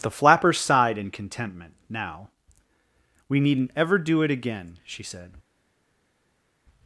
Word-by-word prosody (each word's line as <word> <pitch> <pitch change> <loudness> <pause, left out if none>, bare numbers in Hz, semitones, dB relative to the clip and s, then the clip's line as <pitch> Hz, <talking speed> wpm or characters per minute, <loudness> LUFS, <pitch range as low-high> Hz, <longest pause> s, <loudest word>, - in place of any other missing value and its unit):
The 110 - -5
flapper 165 - +6
sighed 120 -8 +2
in 100 -2 -9
contentment, 95 -5 -12
now. - - -10 1.0
"We 140 - +1
needn't 140 -3 +1
ever 165 +6 +2
do 160 -1 0
it 155 - 0
again," 110 -10 -7
she - - -13
said. 90 0 -15
125 Hz, 120 wpm, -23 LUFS, 100-155 Hz, 1.0 s, flapper